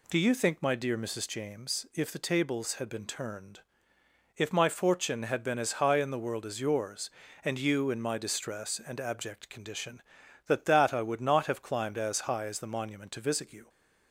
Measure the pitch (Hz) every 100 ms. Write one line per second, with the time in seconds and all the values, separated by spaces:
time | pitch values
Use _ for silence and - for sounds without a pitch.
0 | - 170 202 247 185 156 135 123 123 117
1 | 110 117 - 113 104 104 123 - - -
2 | 147 151 - 170 147 117 110 - 123 110
3 | 104 - 123 104 95 104 _ _ _ _
4 | _ _ _ - 156 180 165 - 180 180
5 | - 117 110 127 120 120 113 - 143 143
6 | 139 131 117 113 107 104 135 147 98 101
7 | - - - - 147 131 139 143 139 113
8 | 113 113 104 - - 104 107 - - 123
9 | 123 110 110 104 - 117 104 104 - 120
10 | _ - - - - 143 - 151 139 123
11 | 113 117 127 151 151 131 - 123 110 104
12 | 110 104 - 113 107 104 113 113 110 104
13 | 101 - 127 147 - 104 117 _ _ _
14 | _